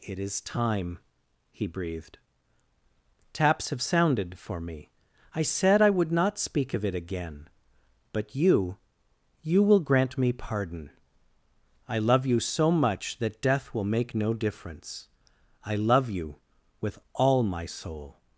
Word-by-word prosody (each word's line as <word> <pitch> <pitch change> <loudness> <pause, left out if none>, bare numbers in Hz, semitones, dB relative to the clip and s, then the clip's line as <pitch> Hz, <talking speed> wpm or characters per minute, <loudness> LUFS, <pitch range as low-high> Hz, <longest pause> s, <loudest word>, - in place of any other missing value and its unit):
"It 95 -2 -10
is 100 0 -4
time," 100 -7 -3 0.5
he - - -5
breathed. 85 -2 -8 1.2
"Taps 155 0 +2
have 145 -5 -5
sounded 130 - +1
for 85 - -8
me. 80 -3 -11 0.4
I 160 - -1
said 195 +6 +4
I 210 - +8
would 175 -5 +1
not 185 +5 +2
speak 140 -8 -2
of 105 - -2
it 100 -3 -2
again 85 -4 -8 0.7
but 105 +1 -5
you 100 - +3 0.6
you 175 +5 +4
will 205 0 +7
grant 130 -4 +2
me 125 -2 +2
pardon 95 - -7 1.0
I 115 - -2
love 125 +4 +4
you 120 -3 +3
so 155 +6 +2
much 140 - 0
that 110 -2 -4
death 135 0 0
will 110 -4 -2
make 115 +4 -1
no 110 0 0
difference 105 -8 -7 0.6
I 105 0 -3
love 120 +4 +3
you 80 -7 -7 0.4
with - - -5 0.2
all 130 -1 +4
my 85 -6 -3
soul!" 75 -4 -11
115 Hz, 145 wpm, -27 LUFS, 90-140 Hz, 1.2 s, I